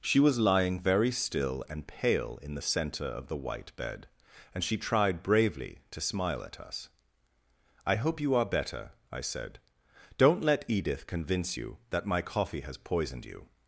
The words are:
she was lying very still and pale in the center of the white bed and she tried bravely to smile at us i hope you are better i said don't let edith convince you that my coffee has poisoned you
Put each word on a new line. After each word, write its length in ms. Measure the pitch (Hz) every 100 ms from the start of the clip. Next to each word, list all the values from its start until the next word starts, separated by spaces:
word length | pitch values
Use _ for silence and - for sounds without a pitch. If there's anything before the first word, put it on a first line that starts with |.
she 180 | - 139
was 200 | 147 123
lying 400 | 107 95 92 90
very 320 | 92 98 123
still 520 | 123 - 76 67 67 -
and 160 | 78
pale 540 | 73 - 123 90 57 58
in 140 | 73
the 60 | 71
center 440 | - 87 78 -
of 220 | 71 58 67
the 80 |
white 360 | 76 64 55 50
bed 320 | - 57 52 - _ _ - -
and 100 | 98
she 120 | -
tried 460 | 110 - 113 101 87
bravely 640 | 95 107 110 73 52 - _
to 100 | -
smile 420 | - 98 92 64
at 160 | 50 -
us 300 | - - - _ _ _ _ _ _ _ _ _
i 100 | -
hope 240 | 101 143 160
you 140 | 147
are 120 | 127
better 460 | 107 85 71 60 52 - _
i 100 | 64
said 380 | - 64 55 - _ _ _ - - -
don't 260 | 131 175
let 220 | 156 143 -
edith 380 | 107 85 69
convince 520 | - 85 78 92 87
you 240 | - 55 - _
that 160 | 87 95
my 140 | 90
coffee 400 | 85 107 95 -
has 160 | 71 67
poisoned 480 | - 87 76 64
you 240 | 53 50 - _